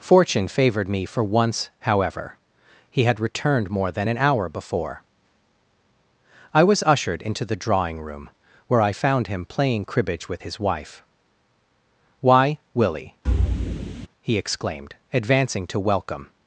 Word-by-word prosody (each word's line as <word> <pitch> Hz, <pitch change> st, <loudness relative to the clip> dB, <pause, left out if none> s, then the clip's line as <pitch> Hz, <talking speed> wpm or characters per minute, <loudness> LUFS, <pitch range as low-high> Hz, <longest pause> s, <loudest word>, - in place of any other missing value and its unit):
Fortune 175 Hz, -, +5 dB
favored 110 Hz, -3 st, +1 dB
me 95 Hz, -2 st, -2 dB
for 115 Hz, -, -2 dB
once, 115 Hz, +2 st, +1 dB
however; 100 Hz, -5 st, -1 dB, 0.5 s
he 130 Hz, -, +2 dB
had 120 Hz, -2 st, +2 dB
returned 115 Hz, 0 st, 0 dB
more 95 Hz, -2 st, -1 dB
than 105 Hz, +2 st, -2 dB
an 115 Hz, +1 st, 0 dB
hour 135 Hz, -8 st, +3 dB
before. 80 Hz, -, -6 dB, 1.5 s
I 155 Hz, -, +8 dB
was 200 Hz, +1 st, +5 dB
ushered 125 Hz, -, +2 dB
into 110 Hz, -1 st, -4 dB
the 110 Hz, -, -4 dB
drawing 85 Hz, -4 st, -1 dB
room, 75 Hz, -2 st, -12 dB, 0.4 s
where 120 Hz, -2 st, +4 dB
I 105 Hz, -1 st, +3 dB
found 135 Hz, +1 st, +1 dB
him 95 Hz, -4 st, -6 dB
playing 125 Hz, -5 st, -1 dB
cribbage -, -, -3 dB
with -, -, -8 dB
his -, -, -9 dB
wife. -, -, -4 dB, 1.2 s
"Why, 130 Hz, +3 st, +6 dB, 0.2 s
Willie," 115 Hz, -3 st, -1 dB, 1.1 s
he -, -, 0 dB
exclaimed, 70 Hz, 0 st, -5 dB, 0.2 s
advancing 125 Hz, -5 st, +1 dB
to 105 Hz, -, -3 dB
welcome 100 Hz, -2 st, -2 dB
110 Hz, 135 wpm, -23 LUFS, 95-130 Hz, 1.5 s, I